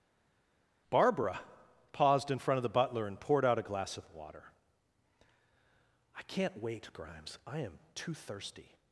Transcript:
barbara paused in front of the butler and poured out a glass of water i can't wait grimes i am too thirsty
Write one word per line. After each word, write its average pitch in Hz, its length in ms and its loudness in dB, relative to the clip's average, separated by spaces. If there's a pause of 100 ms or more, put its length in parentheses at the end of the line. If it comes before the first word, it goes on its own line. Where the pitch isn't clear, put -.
(880)
barbara 143 520 4 (500)
paused 139 380 4
in 131 100 0
front 135 180 2
of 123 60 0
the 120 60 0
butler 120 380 2
and 98 120 -8
poured 139 260 2
out 120 120 6
a 107 60 -2
glass 98 340 -6
of - 160 -16
water 76 320 -16 (1700)
i - 80 -14
can't 185 380 -4
wait 113 320 -6
grimes 80 520 -14
i 160 140 -8
am 92 200 -8 (160)
too - 180 -8
thirsty - 640 -12 (160)